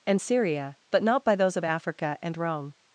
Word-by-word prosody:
and 195 -1 +3
Syria, 155 - 0
but - - +4
not 240 +5 +3
by 215 -2 +6
those 190 -1 +2
of 180 -2 -1
Africa 160 -2 -2
and 170 -1 -6
Rome. 150 -4 -4
170 Hz, 205 wpm, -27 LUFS, 155-195 Hz, -, by